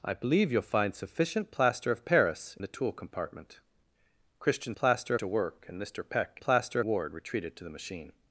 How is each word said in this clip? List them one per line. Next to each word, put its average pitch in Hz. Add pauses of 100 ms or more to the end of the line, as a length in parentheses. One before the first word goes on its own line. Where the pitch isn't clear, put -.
I 98
believe 151
you'll 110
find 104
sufficient -
plaster 123
of -
Paris 110
the 101
tool 120
compartment." - (800)
Christian -
plaster 123
to 101
work 95
and 90
Mister -
Peck -
plaster 123
Ward 87
retreated 85
to -
the 85
machine. 78 (180)